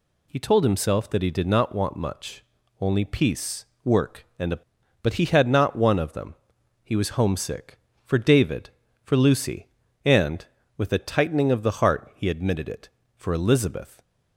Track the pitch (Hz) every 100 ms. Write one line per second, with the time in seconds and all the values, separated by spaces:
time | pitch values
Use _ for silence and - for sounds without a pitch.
0 | _ _ _ 135 - 214 135 98 - 101
1 | - 104 92 85 87 107 127 104 95 -
2 | 78 - - - _ _ _ _ 98 98
3 | 101 - 135 - - - - _ 127 110
4 | 73 - _ - 87 85 _ _ _ _
5 | 117 - 175 160 120 139 143 107 110 98
6 | 78 - 50 - _ _ _ _ _ 107
7 | 104 - 107 95 - 69 - _ _ _
8 | _ 127 127 147 87 65 - _ _ _
9 | - 131 135 135 - 57 - _ _ _
10 | 143 123 76 82 - _ _ - 104 98
11 | - - 160 151 139 120 107 - 107 76
12 | - _ 95 80 95 80 73 - - _
13 | _ _ - 82 92 131 95 - - -
14 | _ _ _